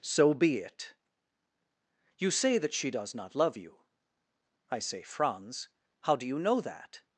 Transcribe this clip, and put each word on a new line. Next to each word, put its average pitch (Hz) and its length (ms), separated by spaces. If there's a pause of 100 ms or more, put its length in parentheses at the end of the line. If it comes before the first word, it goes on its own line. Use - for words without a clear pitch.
So 151 320
be 147 240
it. - 360 (1200)
You 185 140
say 254 260
that 151 160
she 139 180
does 107 240
not 101 220
love 151 220
you. 85 180 (960)
I 120 80
say, 95 240
Franz, 117 680 (340)
how 151 140
do 127 100
you 135 120
know 220 220
that? - 400 (160)